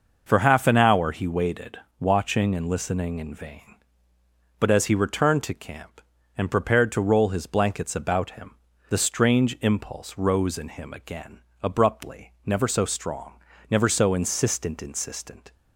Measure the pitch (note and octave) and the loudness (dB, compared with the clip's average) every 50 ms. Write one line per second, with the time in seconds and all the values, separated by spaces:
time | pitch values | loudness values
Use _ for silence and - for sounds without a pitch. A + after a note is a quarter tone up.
0 | _ _ _ _ _ - A2 G2 - C#3 C3+ B2+ - C3+ A#2 A#2 A#2 A2+ G#2+ F#2 | _ _ _ _ _ 2 2 4 6 4 4 4 4 4 4 6 6 6 6 4
1 | E2+ D#2 D#2 - F#2+ F2 E2 F2 F2+ F2 E2 - - - - - - _ _ _ | 2 -2 -4 -4 -6 -4 0 0 0 0 -2 -6 -12 -16 -18 -20 -20 _ _ _
2 | F2 F#2+ G2 G2+ G2+ - - G#2+ G2+ G2+ F#2+ E2+ E2 E2+ F2+ F2+ - - F#2+ F2+ | 0 2 2 2 0 0 -2 0 0 0 -2 -2 -2 -4 -4 -4 -4 -4 -4 -4
3 | F2 E2+ E2+ E2+ D#2+ D2+ D2+ - D#2+ D#2 C#2+ - _ - - _ _ _ _ _ | -4 -6 -6 -8 -10 -12 -12 -14 -14 -16 -16 -20 _ -20 -20 _ _ _ _ _
4 | _ _ _ _ _ _ _ _ _ _ _ _ A2 G#2 G#2 G#2 - - A2 G2 | _ _ _ _ _ _ _ _ _ _ _ _ 2 4 4 2 4 2 2 2
5 | G2+ F#2+ - - D3 D3+ D#3 D3 - - F#2+ _ - - D2+ D2+ D2 - _ - | 2 -2 0 2 2 4 4 2 0 -4 -10 _ -10 -14 -14 -14 -16 -20 _ -20
6 | _ _ _ _ _ _ _ - G2 F2+ - G2+ F#2 - A#2 A#2+ A#2+ G#2+ - A#2 | _ _ _ _ _ _ _ -4 -4 0 0 -2 0 2 2 2 2 2 0 -2
7 | G2+ G2 G#2+ G#2+ A2 F#2+ F#2+ F2 - - - G#2 G2+ G#2 F#2+ - F2 - - D#2+ | 2 2 4 4 4 2 0 -6 -6 -2 0 0 0 0 -2 -4 -8 -6 -8 -6
8 | D2+ - F2+ F#2 F2+ - - - - - _ _ _ _ _ _ _ _ G#2 F#2 | -2 0 0 0 -2 -4 -10 -18 -18 -20 _ _ _ _ _ _ _ _ -2 -2
9 | - - - - A#2+ A#2 A#2+ B2 B2+ A#2+ A#2+ - - G#2+ G#2+ G2+ - - - - | -2 -2 2 2 4 4 6 4 2 0 -2 -2 0 0 0 0 -2 -10 -14 -14
10 | - - - - F#2+ G2 F#2+ F#2+ F#2+ F#2 F2 - D#2 D#2 - - D#2 D2+ - - | -14 -14 -6 -2 0 2 2 2 0 -2 -2 -6 -10 -12 -12 -14 -14 -14 -14 -16
11 | _ - E2+ D#2+ - - - - _ _ _ _ - F#2+ F#2 A#2 A2+ G#2+ - _ | _ -12 -12 -12 -12 -16 -20 -20 _ _ _ _ -6 -4 2 4 2 2 2 _
12 | - - - - - _ _ _ _ G#2 G2+ G2+ B2+ A#2+ - A2+ G2 - - - | -16 -16 -16 -18 -20 _ _ _ _ -4 -2 -2 0 0 0 -2 -2 -2 -4 -6
13 | - E2 C#2+ C2+ - - - _ _ _ - - - _ A2+ G#2+ A#2 A2 - - | -6 -8 -8 -8 -12 -16 -20 _ _ _ -20 -20 -6 _ 2 2 2 2 2 2
14 | A2+ G2 F#2 F2+ F2+ - - - - A2+ - - - E2+ D#2 - D2 C#2+ C#2 - | 2 2 2 0 -2 -2 -2 -2 -2 -2 -2 -4 -6 -8 -8 -8 -12 -10 -8 -8
15 | - - - - - - - - _ - _ _ _ _ _ | -8 -8 -10 -14 -14 -16 -20 -20 _ -20 _ _ _ _ _